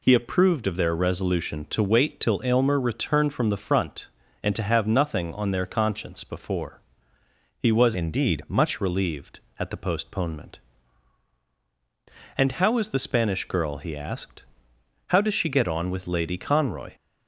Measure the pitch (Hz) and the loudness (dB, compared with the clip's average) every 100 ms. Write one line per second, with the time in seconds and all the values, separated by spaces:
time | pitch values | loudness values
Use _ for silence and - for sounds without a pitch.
0 | - 120 - - 185 156 101 87 85 82 | 6 4 4 2 4 4 -2 0 0 2
1 | 90 90 92 90 - 78 76 - 98 113 | 0 2 0 0 0 -6 -4 -2 2 2
2 | 151 - - 98 127 127 135 143 123 - | 2 -2 -2 0 0 2 2 0 -2 -4
3 | - 151 147 - 113 120 - 135 82 - | -2 0 0 0 0 0 0 0 0 -8
4 | - _ _ _ 104 101 101 117 107 117 | -20 _ _ _ -2 0 2 0 2 2
5 | 143 98 85 - 101 95 92 - 107 101 | 2 -2 -4 -4 -2 -2 -2 0 0 -2
6 | 85 - - 80 - 92 73 - _ _ | -10 -12 -10 -12 -4 -4 -4 -12 _ _
7 | _ _ _ _ _ _ 117 110 120 104 | _ _ _ _ _ _ 2 4 4 2
8 | 85 117 131 78 - 101 156 - 95 90 | -2 0 0 0 0 0 0 0 0 0
9 | 92 73 - - _ - 90 95 95 80 | -2 -4 -10 -20 _ -8 -6 -4 -2 -4
10 | - - 87 76 - - _ _ _ _ | -4 -4 -4 -4 -12 -20 _ _ _ _
11 | _ _ _ _ _ _ _ _ _ _ | _ _ _ _ _ _ _ _ _ _
12 | - - - - 135 - 190 240 - 135 | -20 -20 -12 -2 -2 0 0 0 -2 -2
13 | - 120 110 95 - 90 78 73 80 71 | 0 0 0 -2 -2 -2 -2 -4 -6 -6
14 | 76 120 - - - _ _ _ _ _ | -6 -8 -10 -18 -20 _ _ _ _ _
15 | _ 185 208 - - 135 101 80 90 92 | _ 2 2 -2 0 0 0 0 -2 -4
16 | 90 87 82 92 - 151 139 73 53 - | -2 -2 0 -4 0 0 0 -4 -10 -16
17 | _ _ | _ _